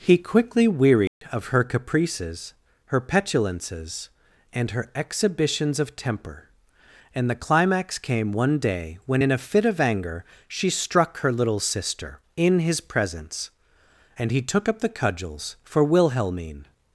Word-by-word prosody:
He 180 -1 +8
quickly 230 +5 +3
wearied 130 - +4
of - - -6
her 125 -1 +4
caprices, 125 - -3 0.3
her 130 - 0
petulances, 100 - -2 0.4
and 120 -3 -3
her 115 +1 -5
exhibitions 150 -2 0
of 145 -1 -2
temper; 115 -6 -7 0.6
and 125 -1 -1
the 120 - 0
climax 185 +4 +2
came 110 -6 -2
one 125 +8 +2
day 90 - -3
when 130 0 +2
in 135 -1 +4
a 130 - +1
fit 210 - +1
of 215 -9 +1
anger 95 - -1 0.2
she 190 -2 -1
struck 170 0 +2
her 140 -3 +1
little 115 -3 0
sister, - - -3 0.2
in 175 +1 +4
his 165 -1 +1
presence, 85 -6 -4 0.7
and 115 -1 -2
he 135 +1 +1
took 205 - -1
up 220 0 0
the 230 - -1
cudgels 90 - -4
for 155 - +1
Wilhelmine. 100 - +1
130 Hz, 145 wpm, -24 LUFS, 105-170 Hz, 0.7 s, He